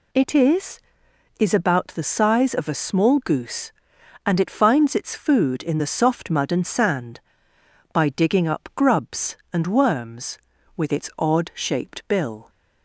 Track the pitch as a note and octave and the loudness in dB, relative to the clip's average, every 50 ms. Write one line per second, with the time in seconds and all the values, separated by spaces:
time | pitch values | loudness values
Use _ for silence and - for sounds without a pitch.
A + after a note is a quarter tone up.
0 | _ _ _ C4 C4+ - - D4 B3+ C4+ D#4+ F#4+ - - - - _ _ _ _ | _ _ _ 0 0 2 2 4 4 4 4 2 -2 -6 -10 -12 _ _ _ _
1 | _ _ _ _ _ _ _ - A3 F3+ G#3 G3 F3 F#3 F3 F3+ - - - - | _ _ _ _ _ _ _ -2 0 2 2 2 2 2 2 2 0 -4 -8 -6
2 | D3 - - - G#3+ G#3+ A3 A#3+ C4 C4 - - D3+ - D3 - - - - F#3 | -4 -4 0 0 2 2 2 2 2 0 -2 -4 -4 -4 -4 -4 -4 -2 0 2
3 | G3 A#3+ C#4+ C#4+ - - D#3 B2+ A#2+ - - - - - _ _ _ _ _ _ | 4 4 2 2 2 0 -2 -2 -2 -6 -8 -8 -8 -10 _ _ _ _ _ _
4 | _ - - - _ G#3 F#3+ F3 F#3+ - - - G#3+ G#3+ B3 D4+ D4+ C#4 - G#3 | _ -20 -20 -6 _ 0 0 0 0 -2 0 2 4 4 6 4 2 2 0 -2
5 | - - - - - - C#4+ A#3+ D#3+ C3 B2+ - - E3+ D#3 D#3 D3+ - - - | -4 -4 -8 -6 0 2 2 2 2 0 -2 -4 -4 -4 -2 -2 -2 -2 0 2
6 | A#3+ B3+ B3 - - - E3 D3 C#3+ - F3 F3+ F3 - - - A#3 G3 D3 B2+ | 2 2 0 -2 -6 -2 0 0 0 0 0 -2 -2 -2 0 0 0 0 0 -4
7 | B2 A#2 A#2+ - _ _ _ _ _ _ _ _ _ _ _ _ _ _ _ E3+ | -6 -12 -16 -18 _ _ _ _ _ _ _ _ _ _ _ _ _ _ _ 2
8 | D#3 D3 - - E3 D#3+ - F#3+ E3+ D#3+ D3+ - _ - _ - C#4 C4+ A3 D#3 | 2 2 2 0 0 2 2 0 0 0 -2 -4 _ -14 _ 0 2 2 2 2
9 | A2+ _ - - - - - _ _ _ - E3+ D#3+ F3 G3+ C4 C#4 A#3+ D#3+ B2 | -2 _ -6 -6 -6 -6 -6 _ _ _ -4 -2 -2 0 2 2 2 2 0 -2
10 | A#2 A2+ A2+ A#2 - - - - _ _ _ _ _ _ _ - D#3+ C#3+ D3 D3 | -6 -10 -12 -10 -10 -10 -10 -12 _ _ _ _ _ _ _ -6 -2 -2 -2 -4
11 | - - - - - D#3 D#3 E3 E3+ - _ - - - D#3 B2+ - - - - | -4 -8 -6 -2 0 2 2 0 0 -4 _ -10 -6 -4 -4 -4 -4 -8 -14 -18
12 | _ _ G#3 G3 D#3 A#2 A2 G#2+ - _ _ _ _ _ _ _ | _ _ -2 -2 -2 -4 -6 -12 -18 _ _ _ _ _ _ _